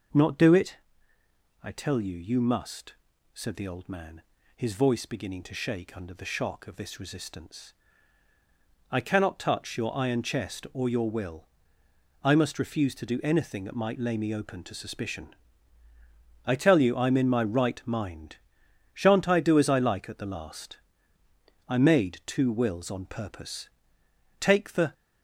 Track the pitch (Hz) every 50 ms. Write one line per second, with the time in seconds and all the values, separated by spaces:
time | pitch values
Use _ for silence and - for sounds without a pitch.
0 | _ _ - 143 147 160 139 - 165 160 170 190 - - - _ _ _ _ _
1 | _ _ _ _ _ _ _ _ _ _ _ _ - 107 104 - - 156 143 120
2 | 104 95 90 87 85 101 123 127 120 120 123 101 90 - - - - - - _
3 | _ _ _ _ _ _ _ - - 123 - - 101 95 87 90 92 - 95 87
4 | 82 80 82 82 _ _ _ _ _ _ _ _ 127 113 98 95 139 139 120 -
5 | - _ 120 101 107 95 95 90 - - 92 - - - 113 90 87 - - -
6 | 90 87 90 - 95 - - - 131 101 87 - - - 92 - 104 - - -
7 | 95 - - 90 - - - 82 78 - - - - - _ _ _ _ _ _
8 | _ _ _ _ _ _ _ _ _ _ _ _ _ _ _ _ _ _ - 127
9 | - - 190 196 190 185 - - - 170 123 - - - - - 113 113 - 139
10 | 131 127 120 120 117 - - 135 117 117 - - - - - 135 127 123 120 120
11 | 117 110 107 113 101 87 80 78 _ _ _ _ _ _ _ _ _ _ _ _
12 | _ _ _ _ - 139 147 156 156 143 - - 131 - - 160 143 131 - -
13 | 120 104 120 127 - 147 165 165 - - - 104 95 104 - 123 110 110 127 131
14 | 120 120 117 107 107 107 110 107 104 - - 90 85 - - - - 104 - -
15 | 113 98 - - 73 71 - _ _ _ _ _ _ _ _ _ - - - -
16 | - - - - - - - - _ 123 131 131 - 196 190 160 135 120 120 127
17 | 123 131 131 135 131 127 127 120 113 104 107 131 127 120 - - - 117 117 113
18 | 104 87 80 80 80 78 - _ _ _ _ _ _ _ _ _ _ _ _ -
19 | - 190 202 190 185 175 180 170 143 170 160 151 139 147 139 131 127 123 101 92
20 | - - 107 - 107 98 95 82 80 87 - - - - - _ _ _ _ _
21 | _ _ _ _ _ _ _ _ _ _ _ _ _ - 127 123 135 156 165 135
22 | 98 90 87 - _ - - - 135 123 107 110 123 107 87 87 85 - 104 92
23 | 92 - - - 107 92 - - - - - - - - _ _ _ _ _ _
24 | _ _ _ _ _ _ _ _ - - 202 202 - - - - 170 139 - _
25 | _ _ _ _